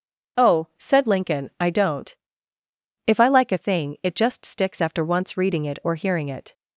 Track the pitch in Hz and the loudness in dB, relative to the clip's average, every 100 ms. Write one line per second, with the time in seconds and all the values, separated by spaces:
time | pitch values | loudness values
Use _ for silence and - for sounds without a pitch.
0 | _ _ _ - 240 165 165 _ - 269 | _ _ _ 2 4 4 -2 _ 2 2
1 | 247 190 190 147 139 _ 175 175 190 143 | 4 -2 0 -4 -6 _ -2 0 0 -2
2 | - - _ _ _ _ _ _ _ _ | -10 -20 _ _ _ _ _ _ _ _
3 | - 214 254 269 254 185 - 180 143 143 | -2 2 4 4 2 -2 -2 -2 -4 -4
4 | 185 - 240 - - - 190 - 165 - | -6 0 -2 -2 -8 -4 -4 -2 -2 -2
5 | 156 175 185 - 190 170 147 143 170 160 | -2 -2 -2 -2 -2 -2 -4 -4 -4 -2
6 | 196 175 143 131 - _ _ | -2 -2 -4 -10 -14 _ _